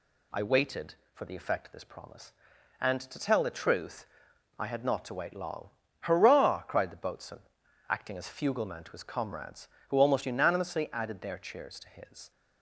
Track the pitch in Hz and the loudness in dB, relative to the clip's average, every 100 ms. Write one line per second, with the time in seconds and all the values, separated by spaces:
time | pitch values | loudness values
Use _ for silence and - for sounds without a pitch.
0 | _ _ _ 101 104 131 143 - 78 - | _ _ _ -4 4 4 4 -4 -10 -16
1 | _ - 87 90 - 90 - 80 - - | _ -12 -10 -8 -2 -2 -4 -18 -16 -16
2 | - - - _ _ _ _ _ 131 131 | -16 -18 -20 _ _ _ _ _ 0 0
3 | - - - 214 135 - 185 101 80 - | -6 -10 2 2 2 0 2 2 0 -12
4 | - _ _ _ _ - 107 117 123 104 | -20 _ _ _ _ -8 -6 -2 0 -2
5 | - 92 87 98 85 78 - _ _ _ | -2 -8 -8 -8 -8 -8 -12 _ _ _
6 | - 170 220 285 196 87 - 113 92 92 | 2 8 8 8 6 2 2 2 2 -4
7 | 92 - - 87 _ _ _ _ _ - | -6 -6 -12 -16 _ _ _ _ _ -4
8 | - 92 - - 143 127 101 82 80 - | -4 -10 -10 -4 -2 -2 -6 -8 -12 -14
9 | - - 110 78 50 - - _ _ 139 | -8 -6 -4 -6 -10 -14 -20 _ _ 4
10 | 143 135 131 123 156 180 180 165 151 117 | 6 6 0 2 4 4 0 -2 -4 -4
11 | 110 98 101 95 - 90 71 - - - | -6 -6 -6 -8 -10 -12 -12 -14 -16 -18
12 | - - - _ _ _ | -18 -18 -20 _ _ _